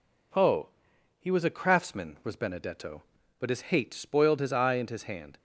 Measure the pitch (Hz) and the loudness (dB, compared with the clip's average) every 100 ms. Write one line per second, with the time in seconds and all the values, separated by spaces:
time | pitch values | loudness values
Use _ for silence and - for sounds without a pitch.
0 | _ _ _ 190 180 87 - _ _ _ | _ _ _ 2 4 4 -4 _ _ _
1 | _ _ 180 185 160 - 185 180 - 104 | _ _ -2 0 0 0 4 4 2 -10
2 | 80 73 113 98 107 90 90 82 80 76 | -10 -8 -8 -4 -6 -4 -8 -8 -12 -12
3 | _ _ _ _ 120 123 - 170 110 - | _ _ _ _ -4 -4 0 0 0 -12
4 | - 147 151 143 135 127 127 123 117 113 | -2 4 4 4 0 0 2 0 -4 -8
5 | - 92 73 71 | -8 -10 -12 -20